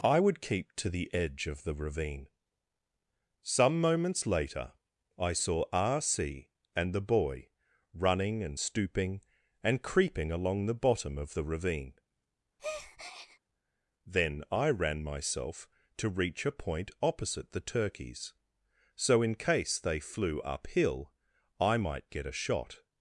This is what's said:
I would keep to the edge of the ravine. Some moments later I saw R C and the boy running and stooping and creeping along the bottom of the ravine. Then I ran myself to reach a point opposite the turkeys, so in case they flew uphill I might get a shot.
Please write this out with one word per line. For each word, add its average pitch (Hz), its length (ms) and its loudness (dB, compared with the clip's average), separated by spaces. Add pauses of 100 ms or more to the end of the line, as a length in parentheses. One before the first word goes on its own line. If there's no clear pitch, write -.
I 139 160 6
would 196 220 4
keep - 360 -2
to - 120 -2
the 87 240 -2
edge 82 320 0
of 73 180 -6
the 78 120 -2
ravine. 73 520 -4 (1160)
Some 147 360 4
moments 165 460 2
later 73 480 0 (440)
I 87 160 0
saw 82 380 0
R 113 300 2
C 71 480 -4 (260)
and 90 200 0
the 98 120 -2
boy 76 420 2 (440)
running 95 480 2
and 73 180 -6
stooping 98 680 -2 (380)
and 120 220 2
creeping 85 480 2
along 92 360 0
the 117 140 -2
bottom 90 380 2
of 73 160 -8
the 82 80 0
ravine. 80 520 -2 (2000)
Then 80 480 0
I 131 160 2
ran 78 340 0
myself 71 640 -6 (320)
to 113 120 -2
reach 90 360 -2
a 143 60 0
point 85 380 -4 (140)
opposite - 480 -2
the 90 100 -4
turkeys, - 720 -4 (640)
so 117 260 4
in 113 140 2
case - 440 0
they 80 200 -2
flew 82 420 -2
uphill 69 680 -2 (480)
I 107 180 4
might 78 320 -2
get 71 160 -8
a 69 60 -6
shot. - 500 -4 (200)